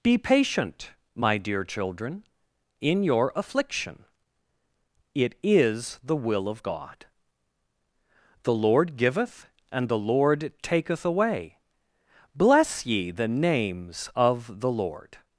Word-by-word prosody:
Be 240 0 +6
patient, 265 +2 +1 0.2
my 110 -2 +2
dear 100 -1 -3
children, 105 - -7 0.5
in 175 +7 +1
your 145 -10 +2
affliction. 270 +8 -3 1.1
It 125 -4 0
is 115 - +3
the 160 +5 -1
will 110 -8 -2
of 105 +1 -7
God. - - -9 1.4
The 120 - +2
Lord 115 +9 +3
giveth 130 - 0 0.3
and 125 -1 -2
the 115 -1 +1
Lord 140 +7 +2
taketh 170 0 -1
away 205 +6 -1 0.8
bless 300 - +6
ye 95 -7 -1
the 115 +6 -2
names 110 - -1
of 120 -4 +1
the 125 0 +1
Lord." 90 -9 -6
125 Hz, 115 wpm, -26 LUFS, 110-170 Hz, 1.4 s, Be